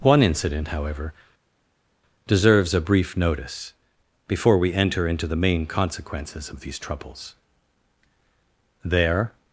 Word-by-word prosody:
One 140 +1 +7
incident, 75 - -1
however, 75 0 -6 1.1
deserves 100 -3 +5
a 90 - +3
brief 95 +3 +1
notice 85 -6 -3 0.5
before 115 -5 +4
we 90 0 0
enter 95 -3 +1
into 85 0 -3
the 80 0 -4
main 85 -2 +1
consequences 75 0 -6
of - - -15
these - - -9
troubles. - - -11 1.5
There 90 +5 +1
85 Hz, 115 wpm, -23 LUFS, 80-95 Hz, 1.5 s, One